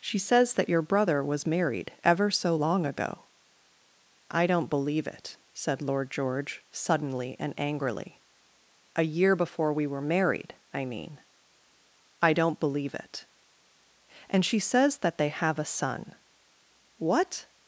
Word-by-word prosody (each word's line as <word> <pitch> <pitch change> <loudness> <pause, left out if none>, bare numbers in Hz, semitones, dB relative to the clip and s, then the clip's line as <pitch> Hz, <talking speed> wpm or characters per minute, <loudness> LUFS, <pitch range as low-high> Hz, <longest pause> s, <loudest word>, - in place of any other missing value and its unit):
"She 215 - -2
says 245 +5 +4
that - - +2
your 165 -1 +3
brother 170 -4 +2
was 145 +1 -2
married 170 0 -1
ever 200 +4 +5
so 180 -4 +2
long 165 +3 +2
ago!" 140 - -5 1.1
"I 170 +1 +3
don't 175 -3 +1
believe 145 0 -1
it," - - -10 0.2
said 135 - -3
Lord 135 -2 -2
George, 135 +1 -4
suddenly 135 -6 -2
and 145 - -5
angrily. 145 -5 -4 0.7
"A 165 - +3
year 175 +5 +4
before 165 -3 0
we 150 0 0
were 140 -1 -5
married, 175 +5 0 0.2
I 135 - -3
mean." 130 +5 -10 1.0
"I 170 -1 +7
don't 165 0 +2
believe 145 -2 -2
it." - - -10 1.0
"And 190 -2 +3
she 225 - +2
says 255 +8 +3
that 170 -3 0
they 150 -1 +2
have 155 0 -1
a 150 - -2
son." - - -4 0.8
"What!" 365 +1 0
160 Hz, 145 wpm, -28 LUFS, 145-180 Hz, 1.1 s, I